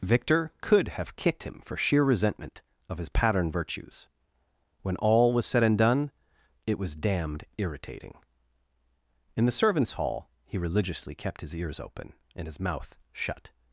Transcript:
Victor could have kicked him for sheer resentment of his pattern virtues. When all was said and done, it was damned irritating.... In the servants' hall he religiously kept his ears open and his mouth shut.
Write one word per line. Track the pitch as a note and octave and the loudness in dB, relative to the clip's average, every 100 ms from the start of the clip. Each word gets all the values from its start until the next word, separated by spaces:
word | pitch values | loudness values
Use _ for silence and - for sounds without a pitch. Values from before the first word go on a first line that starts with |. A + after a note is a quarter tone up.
Victor | F#2 A#2+ - D#3+ D#3+ _ | 2 0 2 0 0 _
could | - G#3 G#2+ | 4 4 4
have | - E2+ | -6 -8
kicked | - F3 - | 0 -2 0
him | - - | -12 -14
for | - | -12
sheer | A2+ - C#3+ | -4 2 4
resentment | C#3 G#2+ G#2+ - - - _ _ - | 4 4 2 0 -12 -14 _ _ -10
of | E2+ | -8
his | E2 | -2
pattern | - A2+ G2 E2+ | 2 2 2 2
virtues. | E2+ E2 - - - - _ _ _ _ _ _ _ | 0 -4 -8 -10 -18 -18 _ _ _ _ _ _ _
When | F#2+ F#2 | -4 0
all | G#2+ A2+ A#2+ | 4 6 6
was | A#2+ | 4
said | - B2 | 2 4
and | A2+ G#2+ | 4 6
done, | A2 C3 D3 _ _ _ _ _ | 4 4 -2 _ _ _ _ _
it | - G#2+ | -4 -2
was | F2+ | -4
damned | D2+ G#2 F#2 D#2+ D2 - - | -2 -2 0 -2 -6 -10 -6
irritating.... | F#2 C#2+ - A1+ - - _ _ _ _ _ _ _ _ _ _ _ | -6 -6 -12 -14 -14 -20 _ _ _ _ _ _ _ _ _ _ _
In | - | 0
the | A#2+ | 2
servants' | - A3 F3 A#2+ | 4 2 2 0
hall | - C#2 A1 - _ | -2 -6 -6 -12 _
he | _ G2 | _ -4
religiously | E2+ F#2+ F#2 E2 - | 0 0 -2 -6 -10
kept | D2 F#2+ - | -8 -8 -8
his | D2+ | -10
ears | E2 E2+ D2 | -6 -6 -8
open | G#1+ - - - _ | -10 -12 -14 -18 _
and | - D#2+ | -10 -10
his | D2+ | -6
mouth | F#2 D2+ - - _ | -4 -4 -10 -20 _
shut. | - - - - _ _ | -10 -8 -8 -16 _ _